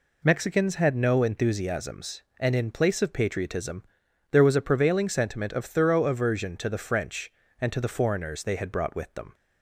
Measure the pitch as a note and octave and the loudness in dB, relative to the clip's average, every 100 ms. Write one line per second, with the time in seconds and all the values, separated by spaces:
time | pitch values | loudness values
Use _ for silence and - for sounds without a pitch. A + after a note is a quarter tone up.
0 | _ _ D3+ E3 F#3+ G3 F#3+ F3+ D#3+ B2+ | _ _ 2 2 0 0 0 2 2 4
1 | B2 B2+ A#2 G#2+ A#2+ G2+ F2+ E2+ - G1+ | 2 4 2 2 0 0 -2 -4 -6 -12
2 | - - _ _ B2+ B2+ A#2 - E3 - | -12 -14 _ _ 0 0 -2 0 0 2
3 | G3 - G#2+ - F2+ F#2 E2+ F2+ - _ | -2 0 -2 0 -4 -4 -6 -10 -14 _
4 | _ _ _ C#3+ C#3 C3+ - C3+ D3 F#3 | _ _ _ 6 6 6 2 2 2 2
5 | G3+ - A2+ - G#2 B2 - D#3+ D#3+ E3 | -2 -2 -2 -2 -4 -4 -4 0 2 2
6 | D3+ A#2+ A#2+ G#2+ F#2+ F2 A2+ G#2 - A2+ | 2 0 0 0 -4 -6 -4 -6 -2 -2
7 | F2 - - _ _ _ A#2+ - A#2+ - | -2 -10 -12 _ _ _ -4 -2 -4 0
8 | A#2+ G2+ D#2+ D2+ - F#2+ F#2+ F2+ E2 E2 | 0 0 -4 -6 -4 -4 -4 -4 -2 -4
9 | C#2+ - A1 _ _ _ | -8 -12 -14 _ _ _